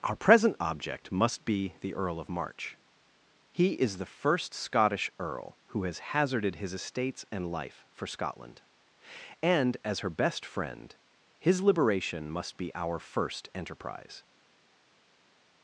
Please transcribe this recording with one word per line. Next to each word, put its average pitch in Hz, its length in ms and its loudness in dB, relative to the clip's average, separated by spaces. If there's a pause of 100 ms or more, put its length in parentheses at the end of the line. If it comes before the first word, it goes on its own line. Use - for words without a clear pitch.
Our 110 120 0
present 214 440 8
object 73 520 -4
must 101 340 2
be 98 360 0
the 98 120 -6
Earl 90 260 -2
of 80 120 -8
March. - 480 -6 (760)
He 185 220 2
is 101 240 0
the 92 80 -4
first - 480 -2
Scottish 107 560 2 (100)
earl 64 380 -8 (100)
who 98 160 -2
has 87 140 -4
hazarded 123 580 0
his 90 160 -6
estates 127 580 -6
and 90 220 -4
life 78 380 -8
for - 160 -8
Scotland; - 560 -8 (800)
and 139 420 4
as 107 160 -2
her 98 80 -4
best 120 380 -2
friend, 62 500 -6 (420)
his 180 220 4
liberation 110 680 2
must 85 260 -6
be 87 180 -6
our 85 240 -2
first - 560 -4
enterprise. - 680 -10 (1400)